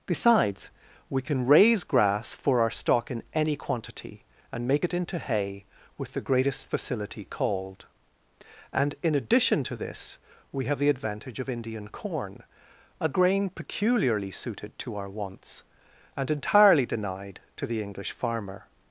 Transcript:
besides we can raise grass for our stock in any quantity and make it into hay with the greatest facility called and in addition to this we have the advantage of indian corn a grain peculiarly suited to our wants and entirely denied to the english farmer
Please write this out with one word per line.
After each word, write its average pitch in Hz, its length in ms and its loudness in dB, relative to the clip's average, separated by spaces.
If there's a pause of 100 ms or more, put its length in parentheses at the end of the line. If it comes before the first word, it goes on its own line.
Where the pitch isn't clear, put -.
besides 175 640 2 (400)
we 135 120 0
can 131 240 0
raise 190 380 8
grass 107 500 2
for 127 280 2
our 113 100 2
stock - 400 0
in 117 120 -4 (100)
any 151 220 0
quantity 113 680 -8 (300)
and 120 160 -4
make 143 180 2
it 175 100 -2
into 180 240 -4
hay 98 460 -2 (340)
with - 160 -8
the 139 60 -2
greatest 131 500 0
facility 110 540 -4
called 95 640 -4 (840)
and 143 300 0
in 156 140 0
addition 156 480 2
to 127 140 -6
this - 420 -8 (340)
we 135 140 -4
have 131 140 -2
the 143 100 4
advantage 113 500 -2
of 120 100 -4
indian 110 380 -6
corn 110 560 -6 (560)
a 160 100 0
grain 185 400 2
peculiarly 143 800 0
suited 107 480 -6
to 113 160 -6
our 98 140 -4
wants 98 540 -10 (520)
and 139 160 -2
entirely 165 540 6
denied 98 540 -4 (160)
to - 100 -4
the 110 160 -2
english 101 300 -6
farmer 104 540 -4 (260)